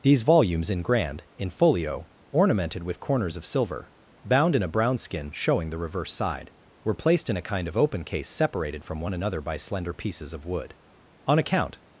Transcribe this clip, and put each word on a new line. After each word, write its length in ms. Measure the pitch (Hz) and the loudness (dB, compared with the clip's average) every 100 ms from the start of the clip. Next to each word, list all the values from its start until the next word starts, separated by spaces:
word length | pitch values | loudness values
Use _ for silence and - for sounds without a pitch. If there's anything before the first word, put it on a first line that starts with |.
These 200 | 135 139 | 6 4
volumes 480 | 113 165 104 85 82 | 6 6 6 2 0
in 100 | 90 | -2
grand 420 | 87 120 78 71 - - | 2 0 0 -6 -14 -6
in 140 | 95 | -6
folio, 560 | - 170 98 78 69 - _ _ | 2 4 4 0 -6 -10 _ _
ornamented 500 | 143 196 107 82 92 | 2 2 2 0 -4
with 180 | 85 - | -6 -6
corners 380 | - 135 90 82 | -2 0 0 -4
of 80 | |
silver, 460 | - - 107 69 - _ _ _ | -2 -2 0 -4 -10 _ _ _
bound 300 | 101 127 165 | 2 4 4
in 80 | 139 | 2
a 40 | 90 | 2
brown 300 | 110 117 127 | 2 2 0
skin 320 | - 85 73 | -2 -6 -6
showing 400 | - - 127 80 | -2 0 2 0
the 80 | 82 | -4
reverse 340 | 82 90 78 | -4 -4 -4
side, 400 | - 95 67 - _ _ _ | -2 -2 -4 -10 _ _ _
were 120 | 110 | -4
placed 340 | 98 160 170 - | 0 2 2 2
in 80 | 95 | -4
a 100 | - | -2
kind 200 | 98 82 | -2 0
of 100 | 92 | 2
open 260 | 147 90 | 2 0
case 240 | 78 82 - | -4 -4 -2
separated 560 | - 156 95 76 73 | 0 0 0 -4 -6
from 160 | - 80 | -8 -4
one 140 | 85 | -4
another 280 | 90 98 87 | -2 -2 -4
by 160 | 76 78 | -4 -4
slender 360 | - 98 85 | -4 -4 -4
pieces 400 | 82 107 - 71 | -6 -6 -6 -6
of 100 | 78 | -10
wood. 300 | 78 87 65 - _ _ _ _ - | -6 -6 -6 -16 _ _ _ _ 2
On 100 | 151 | 2
account 400 | - 185 85 - _ _ | 2 -2 -2 -8 _ _